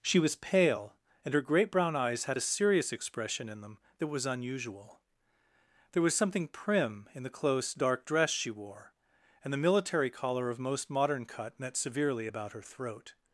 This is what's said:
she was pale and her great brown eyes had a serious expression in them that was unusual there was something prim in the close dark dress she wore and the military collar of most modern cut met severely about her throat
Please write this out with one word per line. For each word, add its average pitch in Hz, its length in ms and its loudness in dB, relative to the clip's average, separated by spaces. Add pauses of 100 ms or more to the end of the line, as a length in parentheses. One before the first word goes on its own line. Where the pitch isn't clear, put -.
she - 180 4
was 156 160 4
pale 131 600 2 (300)
and 139 80 -2
her 147 80 4
great 156 300 4
brown 170 240 2
eyes 120 300 0
had 131 140 -2
a 120 40 -2
serious 202 520 2
expression 113 560 -6
in 107 120 -10
them 107 180 -14 (200)
that 160 80 -2
was 139 200 -4
unusual 123 720 -6 (920)
there 175 100 2
was 165 120 4
something 185 340 0
prim 113 680 0
in 131 80 -10
the 127 80 -8
close 135 420 0
dark 127 320 0
dress 156 260 4
she - 200 -4
wore 101 420 -14 (500)
and 139 100 -6
the 139 40 -2
military 170 540 2
collar 123 380 -2
of 120 100 -6
most 131 320 -4
modern 139 340 0
cut - 340 -12
met 127 180 -8
severely 127 500 -2
about 107 280 -8
her 110 100 -14
throat 113 520 -12 (180)